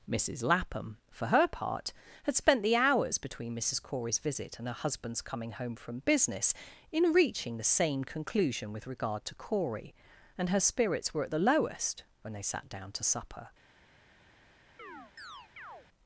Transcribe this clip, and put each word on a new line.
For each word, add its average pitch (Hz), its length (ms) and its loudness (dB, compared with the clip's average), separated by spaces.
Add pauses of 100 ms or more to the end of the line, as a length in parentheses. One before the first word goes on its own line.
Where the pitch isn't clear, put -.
Missus 113 360 -2
Lapham, 113 540 0 (140)
for - 160 -4
her 277 200 6
part, - 460 -6 (300)
had - 120 -2
spent 262 280 6
the 220 120 4
hours 233 420 4
between 120 360 -6
Missus 117 260 -2
Corey's 120 380 -2
visit - 400 -4
and 117 100 -6
her 120 60 -4
husband's - 480 -4
coming 117 320 -6
home 120 220 -4
from 120 240 -8
business 131 540 2 (380)
in 330 220 4
reaching 277 440 4
the - 60 -4
same 143 400 2
conclusion 147 720 0
with 107 140 -8
regard 113 380 -4
to - 100 -10
Corey; 151 580 -2 (460)
and 180 100 0
her 196 100 4
spirits 190 540 2
were 147 120 0
at - 80 -4
the 156 80 2
lowest - 680 2 (160)
when 110 120 -8
they 101 100 -8
sat - 260 -6
down 95 240 -10
to - 100 -6
supper. - 460 -4 (2500)